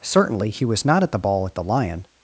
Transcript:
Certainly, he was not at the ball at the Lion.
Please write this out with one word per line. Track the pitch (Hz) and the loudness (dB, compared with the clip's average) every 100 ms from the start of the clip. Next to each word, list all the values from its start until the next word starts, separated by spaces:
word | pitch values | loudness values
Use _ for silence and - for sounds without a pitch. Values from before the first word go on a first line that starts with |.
Certainly, | - 190 202 107 110 | 2 2 2 0 -2
he | - | -2
was | 123 110 | -2 0
not | 135 175 | 2 2
at | 185 | 2
the | 104 | 0
ball | 101 98 95 | 0 0 -2
at | |
the | 90 | -6
Lion. | 87 123 101 85 92 _ | -2 0 -2 -6 -12 _